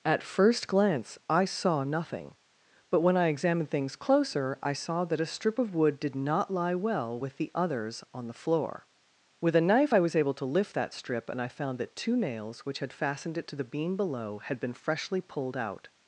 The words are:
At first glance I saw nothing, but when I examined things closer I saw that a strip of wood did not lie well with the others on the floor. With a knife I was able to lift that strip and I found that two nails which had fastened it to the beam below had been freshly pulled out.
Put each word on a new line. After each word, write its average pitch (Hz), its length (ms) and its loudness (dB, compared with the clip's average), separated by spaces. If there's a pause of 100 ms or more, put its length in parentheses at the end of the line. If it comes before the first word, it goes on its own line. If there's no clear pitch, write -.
At 156 200 2
first 220 440 4
glance 190 520 2 (100)
I 170 160 4
saw 165 380 0
nothing, 139 520 -4 (540)
but 160 120 4
when 180 140 6
I 175 120 4
examined 165 420 0
things 135 260 -2
closer 151 680 0
I 143 100 -2
saw 170 320 -2
that 156 160 -2
a 160 60 0
strip 220 320 -2
of 214 160 -2
wood 151 240 4
did 139 160 -4
not 147 340 0
lie 180 240 0
well 160 480 -2
with 131 160 -6
the - 180 -4
others 123 600 -4
on 120 160 -8
the 117 40 -10
floor. - 540 -2 (540)
With 165 160 4
a 165 40 8
knife 247 320 4
I 220 80 6
was 170 160 2
able 139 200 4
to 143 100 -6
lift 165 300 0
that 127 200 -2
strip - 380 -6
and 127 100 -6
I 120 60 -2
found 131 320 -6
that 120 160 -6
two 233 220 -2
nails 117 500 -4
which 139 140 -6
had 135 120 -6
fastened 151 460 -4
it 165 100 -8
to - 80 -10
the 135 80 -4
beam 151 320 -4
below 117 440 -4
had 131 180 -6
been 120 160 -4
freshly - 460 -4
pulled 131 360 -6
out. 107 320 -6 (200)